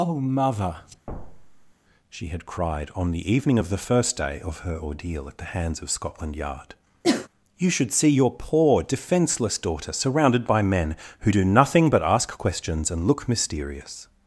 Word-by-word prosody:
"Oh, 170 -4 -2
mother!" 130 -10 -1 1.3
she 85 - -11
had 85 0 -10
cried 80 -4 -5
on 90 -1 -2
the 85 +4 -5
evening 130 +1 +3
of 100 -4 -1
the 100 - -1
first 125 +5 +1
day 70 -2 -4
of 80 0 -9
her 85 -3 -7
ordeal 75 -1 -8
at - - -17
the - - -11
hands 85 -3 -5
of - - -8
Scotland 75 -2 -5
Yard, 70 -3 -10 0.8
"you 180 0 +2
should 140 -7 0
see 155 - +6
your 135 -4 +3
poor, 155 -1 +3
defenceless 165 +4 0
daughter 80 - -6
surrounded 130 - +3
by 110 -1 +3
men 90 -5 0 0.2
who 105 - +2
do 100 -2 +3
nothing 140 - +6
but - - +5
ask - - +1
questions 80 0 -2
and 85 -1 -4
look 145 +2 +1
mysterious. 75 -11 -4
95 Hz, 170 wpm, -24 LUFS, 80-135 Hz, 1.3 s, see